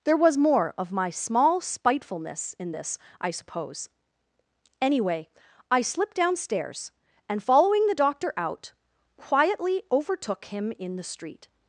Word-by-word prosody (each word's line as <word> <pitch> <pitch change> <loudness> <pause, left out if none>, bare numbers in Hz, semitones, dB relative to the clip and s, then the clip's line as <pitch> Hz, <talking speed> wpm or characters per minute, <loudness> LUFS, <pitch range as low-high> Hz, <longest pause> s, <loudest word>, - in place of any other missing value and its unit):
There 310 +1 +4
was 325 -3 +6
more 285 -4 +4
of 185 -1 -5
my 190 -2 -1
small 260 - +3
spitefulness 245 - -2
in 180 -2 -7
this, 160 -1 -5 0.2
I - - -2
suppose. - - -8 0.9
Anyway, 190 - +1 0.4
I 255 0 +6
slipped 405 - -2
downstairs; 355 0 -1 0.4
and, 205 0 -3
following 350 - +6
the 405 - +2
doctor 285 +3 +1
out - - -5 0.4
quietly, 360 +6 +2
overtook 260 - -1
him 205 +2 -5
in 185 0 -7
the 180 - -8
street. 165 -2 -11
270 Hz, 135 wpm, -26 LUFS, -, 0.9 s, was